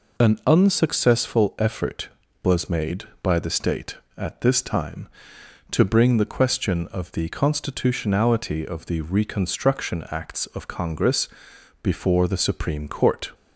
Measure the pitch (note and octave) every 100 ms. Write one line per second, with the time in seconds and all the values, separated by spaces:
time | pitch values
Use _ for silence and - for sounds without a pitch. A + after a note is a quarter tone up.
0 | _ _ A2+ A2 - D#3+ G3 - D#3 -
1 | B2 A#2 - A#2 G#2 - A2 - C#2+ -
2 | - _ _ _ F#2 F2 - E2+ D#2 F#2
3 | - - F#2 E2+ E2+ - F2+ C#2 - -
4 | _ - F2+ - A#2+ C3+ - G2 D2+ G2
5 | G2+ - - - - - _ - G2+ A2+
6 | B2 A#2 G#2 - C3 - - E2+ E2+ -
7 | E2+ - E2 - C#3+ D3+ - - B2+ -
8 | G#2 G2 A#2+ A2+ - D#2+ D#2 E2 - E2+
9 | D#2 F#2+ G#2 - F2+ - C3+ C3+ - F2
10 | - D#2+ E2 - - - - - E2+ D#2
11 | G#2+ C#3 - - - - - _ F#2+ -
12 | - F2+ F2+ F#2+ - - - D2+ D2 -
13 | G#2+ - - - _